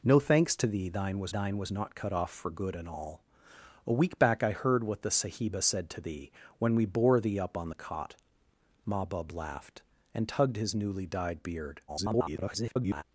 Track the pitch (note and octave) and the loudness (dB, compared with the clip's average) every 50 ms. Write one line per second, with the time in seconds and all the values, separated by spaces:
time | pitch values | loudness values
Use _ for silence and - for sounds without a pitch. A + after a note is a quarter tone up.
0 | - B2 C3+ C#3+ C#3 - D3+ D#3 E3 - - - - A2+ G#2 G2+ F#2 F2+ F2 G2+ | 6 8 6 6 8 6 6 6 6 4 2 0 0 0 0 0 -2 -2 -2 -2
1 | G2 G2 F#2+ G2 F#2+ F2+ - G#2 G2+ G2 G2+ G#2 F#2+ - G2 G2+ G#2 - - - | -2 -2 -2 -4 -4 -4 -2 -2 -2 -2 -2 -4 -4 -4 -2 -4 -4 -4 -6 -6
2 | - G2+ F#2+ F2 F2 - - - - F2+ E2 - G2 F#2+ F2 E2+ E2 E2 D#2 D2+ | -6 -2 0 0 -2 -2 -6 -8 -8 -8 -6 -4 -4 -4 -4 -6 -10 -10 -10 -10
3 | D#2 D#2 D#2 - _ _ _ _ _ - - - - - - - _ - A#2 B2 | -10 -10 -12 -14 _ _ _ _ _ -20 -20 -20 -20 -20 -20 -10 _ -2 2 2
4 | E3+ F3+ - _ C3+ A#2 A2+ - A2 G#2+ G#2 - - C3 B2+ B2 A2+ G#2+ G#2 - | 2 0 6 _ 6 6 6 4 2 0 0 0 2 2 2 4 2 -2 -4 -4
5 | - G#2 - - - G2 - - A#2 G#2+ F#2 G2 - - - F#2+ F2 - - - | -2 0 0 0 0 -2 -6 -4 -4 -4 -2 2 2 2 2 0 -4 -4 -10 -10
6 | - E2+ D#2 C#2+ C#2 - _ - - - _ _ A#2 A#2 A2+ A2+ A2 G2 F#2 A#2 | -8 -8 -8 -8 -12 -16 _ -20 -20 -20 _ _ 2 4 4 4 2 2 2 4
7 | A2+ B2+ B2+ A#2+ G#2+ A2 G2+ G2 F#2 F2+ - F2+ E2+ E2 D#2+ - - - E2+ D#2 | 6 6 6 6 4 2 0 0 -2 -2 -4 -6 -6 -6 -8 -10 -10 -8 -6 -6
8 | D2+ - - _ _ _ _ _ _ _ _ _ _ _ _ _ _ G#2 G2+ G2 | -6 -8 -12 _ _ _ _ _ _ _ _ _ _ _ _ _ _ -4 -2 -2
9 | F#2+ F2 G2 F2 D#2+ D#2+ D#2+ E2 D#2+ D#2 C#2+ - - - _ - _ _ _ _ | -2 -2 -4 -6 -6 -6 -8 -8 -8 -8 -8 -10 -12 -16 _ -20 _ _ _ _
10 | _ _ _ - A2 - - - C#3+ C3 A2+ G#2 A2 G2+ G#2+ G#2+ G#2 G2+ F#2+ F#2+ | _ _ _ -4 -4 -2 2 2 2 2 2 -2 -4 -2 -2 -2 -2 -2 -4 -4
11 | F#2+ E2+ - F#2 F2 F2 F2 D2+ _ F2+ E2+ D#2+ D2+ C#2+ C#2 - _ - D2+ D#2 | -6 -4 -4 -4 -2 -4 -4 -6 _ -6 -6 -6 -6 -8 -12 -14 _ -10 -6 -4
12 | F#2+ G#2+ A2 A#2 - D2+ D2+ D#2 - G#2 - G#2 A#2 A2+ - B2+ A#2+ F#2+ - D2 | -2 2 2 2 0 0 -4 -6 -6 -6 -4 -4 -6 -2 -2 -2 -2 -2 -4 -4
13 | D2+ _ | -6 _